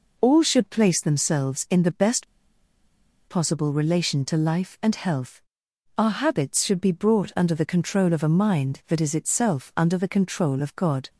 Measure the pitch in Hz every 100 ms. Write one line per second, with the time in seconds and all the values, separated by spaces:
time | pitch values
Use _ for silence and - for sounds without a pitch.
0 | _ _ 240 311 311 254 208 - 208 160
1 | 165 143 - 151 135 135 - 180 175 -
2 | 202 247 - _ _ _ _ _ _ _
3 | _ _ _ 185 156 151 151 143 156 175
4 | 160 143 135 160 160 165 185 - 220 208
5 | 190 139 127 - _ _ _ _ _ -
6 | 220 202 294 233 139 - - 185 190 170
7 | 208 220 - - 175 160 156 175 160 202
8 | 185 165 151 170 214 165 135 139 _ 160
9 | 156 156 - - 240 139 - - 165 180
10 | 190 202 185 - 165 135 147 - 180 135
11 | -